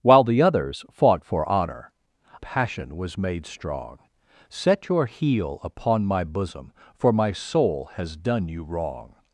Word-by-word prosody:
While 130 +2 +11
the 120 +3 +3
others 155 - +2
fought - - +5
for - - -2
honor, - - -1 0.4
passion 70 +5 -4
was 90 0 -8
made 90 -5 -4
strong, - - -9 0.5
Set 195 +2 +1
your 165 -7 +2
heel 125 -1 -1
upon 115 -3 0
my 95 -2 0
bosom 85 -5 -7 0.2
for 125 - +4
my 110 -2 +2
soul - - 0
has 80 -3 -7
done 95 +2 -1
you 80 0 -9
wrong. 85 +1 -7
100 Hz, 150 wpm, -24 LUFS, 85-120 Hz, 0.5 s, While